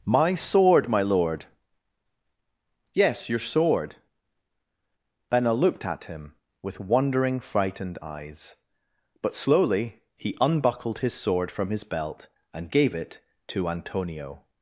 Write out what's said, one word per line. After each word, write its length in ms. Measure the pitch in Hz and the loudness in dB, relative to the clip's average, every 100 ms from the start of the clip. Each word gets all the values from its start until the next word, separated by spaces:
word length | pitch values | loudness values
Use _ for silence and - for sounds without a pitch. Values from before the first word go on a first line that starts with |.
"My 280 | - 131 165 | 2 2 2
sword, 560 | 185 - 196 185 165 120 | 2 4 6 8 6 4
my 140 | 110 | 0
lord?" 420 | 101 95 82 80 - _ _ _ _ _ _ _ _ _ _ _ _ _ _ | 4 2 2 -2 -10 _ _ _ _ _ _ _ _ _ _ _ _ _ _
"Yes, 360 | 185 190 117 - | 0 0 0 -4
your 100 | 117 | -2
sword." 580 | - 151 165 104 78 - _ _ _ _ _ _ _ _ _ _ _ _ _ | 0 2 2 0 -2 -12 _ _ _ _ _ _ _ _ _ _ _ _ _
Bena 240 | 123 120 | 0 0
looked 320 | 113 185 - | 2 0 0
at 200 | 98 82 | -8 -8
him 300 | - 80 73 _ _ _ | -10 -14 -14 _ _ _
with 180 | 98 - | -12 -10
wondering 600 | 92 123 139 131 131 131 | 0 2 2 0 -2 -4
frightened 600 | - 104 98 92 92 85 | -2 0 0 -2 -8 -8
eyes; 560 | 78 76 73 76 - - _ _ _ _ _ _ | -10 -10 -12 -10 -12 -14 _ _ _ _ _ _
but 140 | - | -4
slowly 640 | - - 160 156 98 117 - _ | 0 2 4 4 0 -2 -10 _
he 220 | _ 110 - | _ -8 0
unbuckled 580 | 135 160 127 - 117 107 | 2 4 0 0 -6 -2
his 140 | 123 | -2
sword 380 | - 107 90 90 | 0 0 0 -2
from 180 | - 95 | -4 -4
his 140 | 107 | -4
belt 440 | - 82 78 - - _ _ | -4 -6 -6 -10 -18 _ _
and 180 | 82 85 | -12 -2
gave 240 | 143 143 | 2 2
it 260 | 82 82 - _ _ - | 0 -8 -12 _ _ -8
to 200 | 101 87 | -4 -2
Antonio. 760 | 85 - 98 87 78 69 71 _ _ | -4 -4 -6 -6 -8 -12 -14 _ _